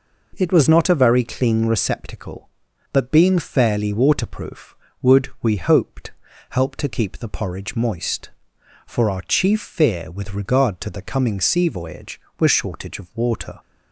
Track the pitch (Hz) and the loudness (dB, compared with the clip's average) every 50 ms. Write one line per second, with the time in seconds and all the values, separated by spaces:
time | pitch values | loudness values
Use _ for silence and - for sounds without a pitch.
0 | _ _ _ _ _ _ - - 185 170 185 170 131 135 160 165 160 - 180 139 | _ _ _ _ _ _ -4 -4 -2 4 4 4 6 6 4 4 4 4 4 4
1 | 131 117 123 127 117 - - - 127 117 113 113 113 113 113 104 - - 123 - | 4 4 4 2 0 -2 -4 -2 0 2 2 2 2 2 0 0 0 -4 -4 -4
2 | - - 117 - - 82 73 - _ _ _ _ _ _ _ _ _ _ - 139 | -6 -12 -12 -10 -12 -12 -12 -12 _ _ _ _ _ _ _ _ _ _ -2 -2
3 | 123 - - 156 175 185 190 175 - - - 135 123 110 104 104 107 104 101 104 | -2 4 4 4 6 6 2 0 -2 -2 0 2 2 2 2 0 -2 -2 0 2
4 | 127 147 147 - - - - - 90 - - - - - _ _ _ _ _ _ | 2 2 2 0 -2 -6 -6 -10 -10 -10 -10 -14 -20 -20 _ _ _ _ _ _
5 | - 127 131 135 131 - - - - 113 107 87 - - 160 135 - _ _ - | 4 4 4 4 4 -2 -10 -2 0 0 0 0 2 2 2 2 2 _ _ -14
6 | - - - - - _ - - - _ - 127 131 143 - - - 139 - - | -14 -14 -16 -16 -20 _ -20 -20 -20 _ -2 -2 -2 -2 -2 -6 -6 -4 -2 -2
7 | 110 95 - - - 107 - - 107 95 90 95 98 - - 113 120 117 95 87 | -2 -2 -4 -8 -6 -6 -4 -4 -4 -4 -4 -6 -8 -6 -4 -2 -2 -2 -2 -4
8 | - - - - - - - _ _ _ _ _ _ _ - _ _ - - - | -6 -8 -8 -8 -10 -18 -20 _ _ _ _ _ _ _ -20 _ _ -8 -2 0
9 | 113 107 95 92 - - - - - 196 214 214 - - - - 160 120 92 85 | 0 0 0 -4 -4 -4 -2 0 2 0 0 0 -4 -10 0 2 2 2 2 -2
10 | 82 80 87 98 98 - 95 101 101 - 127 135 139 110 90 _ - 107 - 95 | -8 -8 -8 -6 -6 -4 -4 -4 -2 0 2 2 2 0 -2 _ -8 -8 -8 -8
11 | - - - 139 131 117 101 95 - - - 175 180 165 113 90 82 82 82 82 | -10 -4 -2 0 0 0 0 -2 -4 -2 0 0 0 0 -2 -4 -8 -8 -10 -12
12 | 85 - - - _ _ _ _ - - - - - 98 85 - - - - - | -14 -16 -16 -18 _ _ _ _ 2 2 2 0 -2 -6 -8 -8 -10 -10 -10 -12
13 | 90 _ _ 110 117 120 113 - - - - - _ _ _ _ _ _ | -14 _ _ -2 0 0 0 -2 -4 -12 -12 -14 _ _ _ _ _ _